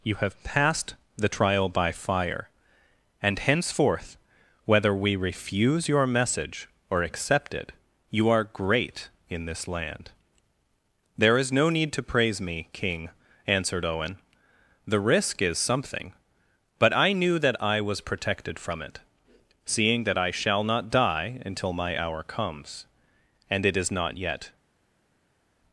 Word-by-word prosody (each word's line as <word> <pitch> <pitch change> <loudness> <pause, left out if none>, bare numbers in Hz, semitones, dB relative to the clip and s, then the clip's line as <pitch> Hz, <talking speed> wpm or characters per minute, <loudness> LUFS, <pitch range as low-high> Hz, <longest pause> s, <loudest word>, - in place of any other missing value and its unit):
You 110 -3 -1
have 100 -1 -4
passed 145 +2 +1 0.2
the - - 0
trial 100 -1 +2
by 90 -1 +1
fire, 90 +1 -3 0.7
and 100 -1 +2
henceforth, 145 +6 +1 0.5
whether 105 -1 +5
we 100 +1 +1
refuse 100 - 0
your 145 -3 +4
message 125 -1 -1 0.2
or - - +1
accept - - 0
it, - - -8 0.4
you 110 +1 +2
are 115 -1 +5
great 105 +2 -1 0.2
in 85 -2 -7
this 80 0 -7
land." 85 -4 -7 1.1
"There 115 +2 +7
is 130 0 +1
no 145 +5 +4
need 160 -2 +1
to 140 - -3
praise 115 -4 +1
me, 85 -3 -7
King," 85 -4 -4 0.4
answered 95 -3 +1
Owen. 80 +3 -4 0.7
"The 105 +1 +2
risk 195 - +3
is 80 -2 +1
something; 120 -7 -2 0.6
but - - +7
I 185 +3 +5
knew 175 -2 +2
that 140 -7 +2
I 105 0 +2
was 105 -1 -4
protected - - -4
from - - -7
it, - - -13 0.6
seeing 115 +1 +3
that 95 -2 +1
I 90 -1 +1
shall 105 +2 +1
not 110 +1 -1
die 125 0 +1
until 95 -1 -4
my 90 -1 -3
hour 80 -2 -4
comes, 80 -7 -7 0.6
and 95 +1 +1
it 100 -1 +4
is 95 0 0
not 85 -4 -2
yet. - - -5
100 Hz, 140 wpm, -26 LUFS, 90-120 Hz, 1.1 s, There